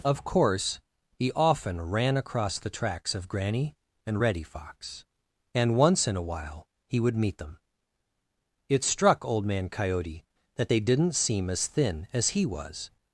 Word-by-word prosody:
Of 140 0 +1
course 100 - +2 0.3
he 125 +1 -1
often 150 - +2
ran 110 +11 0
across 110 - -2
the - - -8
tracks - - -3
of 95 -2 -8
Granny 110 +10 -3 0.3
and 110 -1 -3
Reddy 105 -8 +1
Fox, 80 -3 -13 0.5
and 120 -1 +2
once 150 +5 +6
in 105 - -1
a 90 - -3
while 80 -2 -9 0.2
he 125 - -1
would 115 0 +1
meet 105 -4 -1
them. 80 +2 -14 1.1
It 135 -2 +2
struck 195 +4 +4
Old 110 -3 -1
Man 95 -3 -2
Coyote 90 -4 -4 0.3
that - - -2
they 115 - +3
didn't 130 +10 +2
seem 100 -9 +1
as 90 -1 0
thin 95 - -1
as 120 -3 +3
he 200 -1 0
was. - - -8
110 Hz, 165 wpm, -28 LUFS, 90-130 Hz, 1.1 s, once